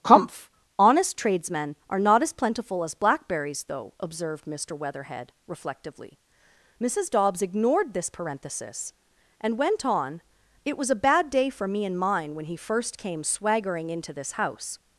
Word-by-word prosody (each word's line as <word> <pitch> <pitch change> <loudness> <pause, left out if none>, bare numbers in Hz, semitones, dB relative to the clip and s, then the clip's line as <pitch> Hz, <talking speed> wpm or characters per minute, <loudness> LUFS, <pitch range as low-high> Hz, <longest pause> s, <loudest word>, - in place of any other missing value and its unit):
"Humph! - - +8 0.3
Honest 370 +2 +7
tradesmen 170 - -1
are 195 - -2
not 210 +6 +7
as 320 0 -1
plentiful 225 -7 -2
as 160 - -5
blackberries, 180 - +1
though," - - -9
observed 160 -4 -7
Mister 150 +2 -6
Weatherhead, 140 -4 -9
reflectively. - - -11 0.6
Missus 350 - -1
Dobbs 200 -4 +3
ignored 230 - +2
this 180 -2 -2
parenthesis, 155 -6 -7 0.5
and 220 +1 -1
went 360 +8 +1
on: 170 - -1 0.4
"It 290 +1 -3
was 275 -2 -1
a 260 -7 +1
bad 300 +3 +6
day 265 0 +3
for 200 -6 -5
me 205 +2 -1
and 185 -2 -3
mine 185 -6 0
when 155 0 -9
he 170 +1 -7
first 230 +6 -3
came 165 -7 -7
swaggering 195 -5 0
into 165 -1 -7
this 140 -1 -7
house." - - -3
195 Hz, 155 wpm, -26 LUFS, 160-240 Hz, 0.6 s, Humph